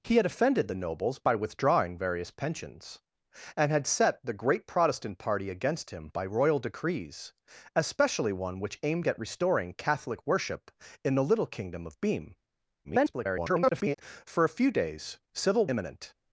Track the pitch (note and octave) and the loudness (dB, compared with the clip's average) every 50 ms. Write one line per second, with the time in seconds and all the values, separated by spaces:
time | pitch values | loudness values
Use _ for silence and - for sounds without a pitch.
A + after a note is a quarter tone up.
0 | _ - A#3 A#3 G3+ F3 - - A3+ C4 C#4 G3+ A#2 G2+ F#2+ F#2 F#2 E2 D#2+ D#2 | _ 4 4 4 4 4 2 4 4 4 4 2 0 0 -2 -4 -2 -4 -4 -2
1 | F#2 A#2 C3+ - _ C#3 A#2+ G2+ G#2+ G#2 - - - C#3 E3+ D#3+ G2 F2 F2+ E2+ | -2 -4 -4 0 _ 2 2 2 0 -4 -2 2 2 4 4 4 2 0 -2 -2
2 | F#2 F#2 F2 F2 F2 - _ - C3+ D#3 D#3+ - - D2 - - - - - - | -2 -2 -2 -2 -6 -8 _ -6 -6 -6 -6 -8 -10 -12 -14 -16 -18 -18 -18 -20
3 | _ _ _ _ _ _ _ - - - - - D3+ D3 D#3 D3+ C3+ - - - | _ _ _ _ _ _ _ -20 -18 -8 0 0 2 4 2 0 2 0 2 4
4 | A#3 F#3 - - - B2 A2 G2+ A2 B2 E3+ A3 - - - F3+ E3+ D#3 B2 - | 4 2 2 0 -6 -6 -6 0 2 2 2 2 -2 -4 2 2 2 2 2 -2
5 | - G#2+ G2+ _ - A2+ G#2 G2 G2 G2 F#2 F#2 - C3+ E3+ - - - G#2+ E2+ | -6 -8 -8 _ -2 -2 0 0 -2 -4 -6 -2 -2 -2 -2 -2 -8 -10 -10 -12
6 | D#2 D#2 _ F2 F#2+ F#2+ G#2 A2+ C3+ D#3+ D3+ C#3 A2+ A#2 - - - E3 F3+ B2 | -12 -8 _ -4 -4 -2 2 2 4 4 4 2 -2 -4 -6 -4 -4 -4 -4 -4
7 | F2 D2 - - - - _ _ _ _ - - - - _ E3+ D#3 - - - | -6 -10 -12 -16 -16 -18 _ _ _ _ -20 -20 -20 -2 _ 0 0 0 2 2
8 | C#4+ C4 - - C#3 G#2+ G2 F#2 F#2 F2+ F#2 F#2+ G2+ G#2 - - - D3 D#3+ F3 | 2 2 2 0 0 0 0 0 -2 -4 -4 -4 -6 -6 -6 -4 -2 -2 -2 0
9 | E3 D3 - - A2+ - - _ F3+ F#3 F3 A#2 F2+ F2 F2 - - E3 D3+ C3+ | 0 -2 -2 -2 -6 -10 -4 _ 2 2 2 2 0 -2 -8 -4 -2 -2 -2 -2
10 | - C3 A2 - _ C#3 F3+ F#3 - - - - _ - _ _ - - - _ | -2 -8 -8 -6 _ 0 0 0 0 -4 -6 -8 _ -20 _ _ -20 -20 -20 _
11 | _ C#3 C3+ C3+ C3+ D3+ A3 A3+ E3+ - - - G2+ F2+ E2+ E2+ E2+ E2 - _ | _ 2 2 2 4 4 2 2 2 -4 -4 -8 -8 -8 -8 -8 -8 -10 -6 _
12 | - G#3+ F3+ F#2+ D#2 - - _ _ _ _ _ _ _ _ _ _ C#2+ D#3 B3 | 0 0 0 -2 -4 -10 -18 _ _ _ _ _ _ _ _ _ _ 0 2 2
13 | C#4+ D4+ - - A2 G3 - F3+ E3+ - F#3 E3+ F3 E3+ E3+ - - D3+ C#3 - | 2 2 0 -2 -2 0 0 0 0 2 2 4 4 2 2 2 0 -2 -2 -2
14 | - - - - - - - E3+ E3 D#3+ - - B3 C#4 G#3 A2+ F2 D#2+ D#2 D#2 | -8 -20 -20 -20 -20 -4 2 2 2 2 2 2 0 2 2 0 -2 -2 -4 -10
15 | - - - _ _ _ _ - - F#3+ G3+ A#3+ G#3 D#3 B2+ A2 F2+ D2+ C2+ _ | -12 -14 -16 _ _ _ _ -2 0 2 2 2 2 2 0 -2 -2 -6 -10 _
16 | - - _ _ _ _ | -18 -20 _ _ _ _